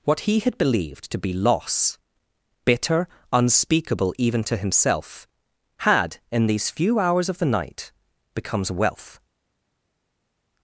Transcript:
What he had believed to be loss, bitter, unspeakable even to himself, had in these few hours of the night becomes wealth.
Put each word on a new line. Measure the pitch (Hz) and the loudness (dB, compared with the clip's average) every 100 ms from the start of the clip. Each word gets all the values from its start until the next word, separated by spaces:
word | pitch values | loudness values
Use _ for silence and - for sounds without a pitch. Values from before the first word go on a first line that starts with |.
What | - 156 | 0 0
he | - 220 | 2 2
had | 254 - | 0 0
believed | 143 113 78 69 - | 0 2 -2 -10 -8
to | 95 | -6
be | 95 | -4
loss, | 90 110 98 - - - - _ _ _ _ _ _ | 2 2 2 -2 -4 -4 -4 _ _ _ _ _ _
bitter, | - 120 - 165 180 - _ | 0 0 2 -2 -2 -12 _
unspeakable | 123 120 - - 160 160 107 92 - | 2 2 2 2 -2 0 -2 -2 0
even | 120 113 | 0 0
to | 107 107 | -2 -2
himself, | 98 - 139 80 - - - _ _ _ _ _ | 0 0 2 -2 -6 -20 -20 _ _ _ _ _
had | 208 160 87 - _ | 0 2 0 -8 _
in | 117 110 | 0 2
these | 107 - | 0 -2
few | - 185 233 | -2 0 2
hours | 180 175 180 | 2 0 -2
of | 175 | -2
the | |
night | 151 107 78 - - _ _ _ _ | 0 0 -2 -12 -18 _ _ _ _
becomes | - - 104 95 | -8 -4 -4 -2
wealth. | 90 104 - - - _ _ _ _ _ _ _ _ _ _ _ _ _ _ | 0 -2 -2 -20 -20 _ _ _ _ _ _ _ _ _ _ _ _ _ _